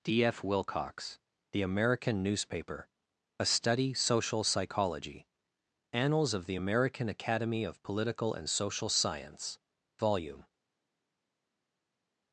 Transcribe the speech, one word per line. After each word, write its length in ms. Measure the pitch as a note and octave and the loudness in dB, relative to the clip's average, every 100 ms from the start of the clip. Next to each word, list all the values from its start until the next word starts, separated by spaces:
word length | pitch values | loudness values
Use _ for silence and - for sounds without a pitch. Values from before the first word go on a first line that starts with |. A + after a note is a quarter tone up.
D 220 | - A2 | 2 4
F 180 | A#2 - | 4 2
Wilcox, 760 | F#2+ G2 - D#2+ C#2+ - - - _ _ _ | 0 0 2 -4 -6 -8 -14 -14 _ _ _
The 100 | G2 | -2
American 600 | F#2+ G2 A#2 B2 - G#2 | 0 2 2 2 2 2
Newspaper: 680 | F#2+ G#2 - F2 - D2 - _ _ _ _ - | 2 0 -2 -6 -6 -10 -10 _ _ _ _ -2
A 80 | |
Study 480 | F#2+ - A#2 A#2+ C3 | 0 2 2 2 2
Social 520 | B2 - A#2 - A2 | 0 4 4 4 0
Psychology, 840 | G#2 G2+ F#2 - F#2+ D2+ C#2+ C#2+ - _ _ _ _ _ _ | 2 0 0 0 0 -2 -8 -14 -20 _ _ _ _ _ _
Annals 400 | A#2+ C#3 D#3 D3 | 0 2 4 2
of 140 | G#2 E2+ | 0 -2
the 100 | |
American 560 | F#2 F#2 A2+ B2+ - A#2 | -2 0 2 0 0 -4
Academy 540 | F2 - A2+ A2+ A2+ | -4 -2 0 0 0
of 180 | G2 D#2 | -2 -6
Political 520 | - G2+ A2+ - A2+ | -4 -2 -2 -2 -2
and 140 | D#2+ D#2+ | -2 -4
Social 420 | - G#2 - G#2+ | -2 -2 -2 -2
Science, 680 | - G2+ D2+ C#2+ D2 - - _ _ _ _ | 0 0 -2 -10 -12 -12 -12 _ _ _ _
volume. 500 | A2 G2+ D2+ C#2 - _ _ _ _ _ _ _ _ _ _ _ _ _ _ _ _ _ _ | 0 0 -2 -12 -18 _ _ _ _ _ _ _ _ _ _ _ _ _ _ _ _ _ _